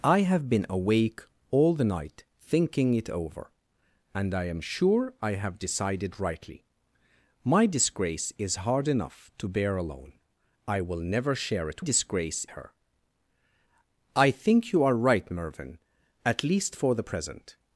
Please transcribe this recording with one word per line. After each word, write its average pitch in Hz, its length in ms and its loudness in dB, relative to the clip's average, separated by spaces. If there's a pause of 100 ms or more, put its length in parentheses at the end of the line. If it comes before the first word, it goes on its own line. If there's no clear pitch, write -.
I 175 180 4
have 180 280 2
been 110 200 2
awake 110 520 2 (300)
all 160 240 4
the 143 80 0
night 87 400 -2 (160)
thinking 143 560 0
it 113 140 -2
over, - 420 -8 (640)
and 98 200 -2
I 90 120 -2
am 82 160 -4
sure 233 600 0
I 107 120 -2
have 98 260 -6
decided 98 600 -4
rightly. 82 440 -6 (800)
My 185 220 6
disgrace 101 720 -2
is 98 300 -4
hard 139 200 0
enough 120 500 -4
to - 100 -6
bear 98 300 0
alone; 71 360 -8 (540)
I 101 140 0
will 87 180 -4
never 117 360 -2
share 85 340 -4
it 76 160 -10
disgrace 95 720 -2
her." - 240 -16 (1400)
"I 139 160 6
think 226 420 2
you 165 120 4
are 131 120 4
right, 117 340 2
Mervyn 78 480 -8 (460)
at 117 200 0
least 185 320 -2
for 131 180 2
the 110 100 -2
present. - 520 -10 (200)